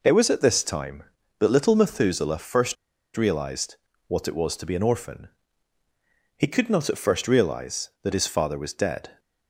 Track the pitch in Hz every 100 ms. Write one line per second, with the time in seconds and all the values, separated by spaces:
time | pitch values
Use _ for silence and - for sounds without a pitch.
0 | 127 190 226 - 127 - - 80 67 71
1 | - _ _ _ 104 131 226 220 208 -
2 | 101 85 76 78 - 127 120 - _ _
3 | _ - 107 78 69 65 - - _ _
4 | _ 87 - 76 82 - 85 90 110 120
5 | - - - _ _ _ _ _ _ _
6 | _ _ _ _ 147 - 226 196 143 -
7 | - 90 - 127 87 62 64 - - _
8 | 98 95 - - 76 73 73 - 98 65
9 | - _ _ _